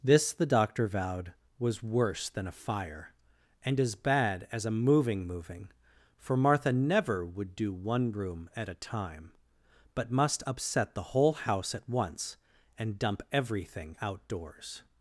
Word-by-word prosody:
This 150 Hz, +3 st, +7 dB
the 170 Hz, -3 st, +1 dB
doctor 110 Hz, -2 st, +4 dB
vowed 90 Hz, -3 st, -4 dB, 0.2 s
was 120 Hz, -2 st, -1 dB
worse 115 Hz, -2 st, +1 dB
than 100 Hz, -3 st, -6 dB
a -, -, -7 dB
fire -, -, -6 dB, 0.5 s
and 135 Hz, +1 st, +1 dB
as 125 Hz, -5 st, +3 dB
bad 110 Hz, -4 st, +2 dB
as 115 Hz, -1 st, -3 dB
a 115 Hz, -, -1 dB
moving 115 Hz, -5 st, +4 dB
moving, 90 Hz, +2 st, -10 dB, 0.5 s
for 130 Hz, -, -1 dB
Martha 140 Hz, +1 st, +5 dB
never 140 Hz, -, +3 dB
would 90 Hz, +2 st, -8 dB
do 105 Hz, -1 st, -1 dB
one 115 Hz, +6 st, 0 dB
room 90 Hz, -5 st, -7 dB
at 110 Hz, -2 st, -5 dB
a 95 Hz, -, -7 dB
time, 85 Hz, -4 st, -8 dB, 0.6 s
but 115 Hz, -, -3 dB
must 145 Hz, +4 st, +3 dB
upset 135 Hz, -2 st, -1 dB
the -, -, -7 dB
whole 145 Hz, +4 st, +6 dB
house 100 Hz, -10 st, -1 dB
at 125 Hz, -, -11 dB
once 125 Hz, -1 st, -2 dB, 0.4 s
and 110 Hz, -2 st, -4 dB
dump 100 Hz, 0 st, -1 dB
everything 100 Hz, -, -2 dB
outdoors. 95 Hz, -5 st, -8 dB
110 Hz, 150 wpm, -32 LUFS, 95-130 Hz, 0.6 s, This